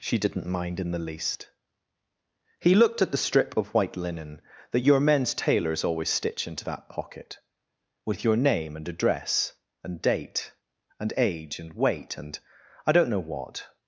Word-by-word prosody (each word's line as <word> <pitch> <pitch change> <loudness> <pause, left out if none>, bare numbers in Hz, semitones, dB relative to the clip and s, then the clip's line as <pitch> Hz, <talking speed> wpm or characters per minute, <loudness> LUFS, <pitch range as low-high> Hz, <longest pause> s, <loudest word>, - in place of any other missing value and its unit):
She 120 - +1
didn't 105 -4 -2
mind 90 -1 -3
in 90 -2 -3
the 85 - -2
least. 80 -1 -4 1.1
He 175 - +6
looked 230 +1 +6
at - - -2
the 140 - 0
strip 135 0 +2
of 110 0 -2
white 100 -5 +2
linen 80 -4 -6 0.3
that 125 +1 +1
your 140 -1 +7
men's 145 -5 +3
tailors 80 0 +1
always 80 -1 -1
stitch - - 0
into - - -7
that - - -7
pocket - - -10 0.7
with 105 -4 -3
your 110 -1 +4
name 80 - +1
and 80 - -10
address 85 -1 0 0.3
and 90 -2 -8
date, - - -1 0.5
and - - -2
age 80 -3 0
and 80 -1 -12
weight, - - -1
and 75 +1 -9 0.5
I 155 - +6
don't 170 -6 +6
know 105 -4 +1
what. 80 -3 -7
90 Hz, 170 wpm, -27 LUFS, 80-125 Hz, 1.1 s, your